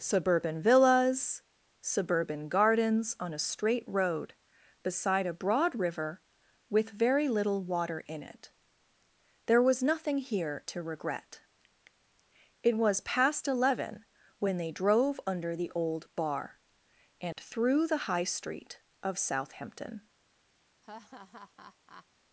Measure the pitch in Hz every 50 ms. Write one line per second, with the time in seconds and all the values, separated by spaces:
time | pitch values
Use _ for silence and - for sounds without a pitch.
0 | - - 214 190 156 185 175 165 - 165 160 160 160 220 254 262 262 254 254 254
1 | 254 254 262 262 - - - - _ _ _ _ _ _ _ _ - - - 202
2 | 185 - 170 165 165 165 151 147 151 151 165 190 208 220 226 226 226 226 220 220
3 | 226 - - - 180 175 151 151 - - - - 208 220 240 240 - - 190 196
4 | 190 180 165 156 143 - - _ _ _ _ _ _ _ _ _ _ 185 175 -
5 | - 196 190 196 190 180 170 170 180 190 214 269 320 349 - 226 185 175 165 -
6 | 156 156 165 - _ _ _ _ _ _ _ _ _ _ 196 214 220 214 208 202
7 | 233 247 269 285 302 285 226 208 202 208 202 196 185 175 180 175 170 170 165 156
8 | - - 160 151 - - - - - - _ _ _ _ _ _ _ _ _ _
9 | _ _ _ _ _ _ _ _ _ - 226 240 247 262 262 - 254 277 320 320
10 | - 302 285 277 262 - 226 190 165 151 147 - _ - - 175 160 165 160 151
11 | - 165 135 - - _ - - _ _ _ _ _ _ _ _ _ - _ _
12 | _ _ _ _ _ _ _ _ _ _ _ _ - 233 220 220 226 214 196 -
13 | - - - 262 254 285 302 - - 285 262 240 247 269 277 175 123 - - 214
14 | - _ _ _ _ _ _ _ 208 196 185 175 165 165 156 - 185 202 214 226
15 | 262 285 277 - - 196 190 175 165 170 170 165 175 170 - 170 165 165 160 160
16 | - _ _ - 160 151 143 135 - - - _ _ _ _ _ _ _ _ _
17 | _ _ _ _ - 175 165 - - - - 226 226 247 269 302 330 320 320 285
18 | - - 180 175 180 - - - - 175 156 - - - - - _ _ _ _
19 | - 190 185 - - - 147 135 135 - - - - - - - - - - 208
20 | _ _ _ _ _ _ _ _ _ _ _ _ _ _ _ _ _ - 208 226
21 | 214 _ 262 220 196 - - 220 202 - _ - 196 202 _ _ _ _ - 180
22 | - _ _ _ _ _